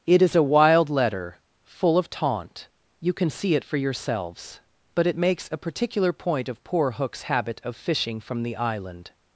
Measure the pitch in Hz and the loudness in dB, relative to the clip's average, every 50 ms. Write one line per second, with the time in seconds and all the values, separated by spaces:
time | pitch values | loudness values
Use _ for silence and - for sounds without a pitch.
0 | _ - 175 180 185 170 - 175 151 135 147 151 151 156 160 165 165 147 147 139 | _ 4 6 6 6 6 6 4 4 6 6 6 6 8 6 6 4 2 0 0
1 | 127 110 101 95 90 87 - _ _ _ _ _ _ _ - - - 170 160 180 | 0 0 0 -4 -8 -8 -12 _ _ _ _ _ _ _ -6 0 2 4 4 2
2 | 175 - - - 160 139 117 95 82 - _ - - _ _ _ _ _ _ _ | 0 -2 -6 -2 -2 -2 -2 -2 -6 -10 _ -20 -20 _ _ _ _ _ _ _
3 | 160 175 175 - 185 160 - - - 196 160 139 - - - 143 135 135 123 - | -4 -4 -2 0 -2 -2 -2 -2 0 0 0 0 0 -2 -4 -2 -2 -2 -4 -4
4 | - - 120 104 90 85 85 - - - - - _ _ _ _ _ _ _ 170 | -4 -4 -4 -2 -4 -6 -10 -14 -18 -18 -18 -20 _ _ _ _ _ _ _ 0
5 | 165 175 - 165 175 185 185 - - - - 147 - 170 - - 240 226 - 208 | 0 0 0 0 0 0 0 -2 -6 -10 -10 -8 -8 -10 -6 -4 -6 -4 -2 0
6 | 185 180 160 - - 180 156 135 123 127 120 _ _ - - 170 147 131 113 117 | 0 0 -2 -2 -4 -2 -2 -2 -4 -6 -8 _ _ -2 0 0 0 0 0 -4
7 | 139 123 - - - - 147 123 113 117 113 - - 123 120 - - - 160 - | -6 -6 -6 -12 -4 -2 -2 0 0 -2 -8 -8 -8 -10 -10 -6 -4 -2 -2 -2
8 | - 117 113 110 - - 127 120 117 120 113 - 120 117 110 104 95 92 87 87 | -2 -4 -6 -10 -8 -8 -6 -4 -4 -6 -4 -4 -4 -4 -4 -4 -8 -10 -12 -14
9 | 87 - _ _ _ _ _ | -18 -20 _ _ _ _ _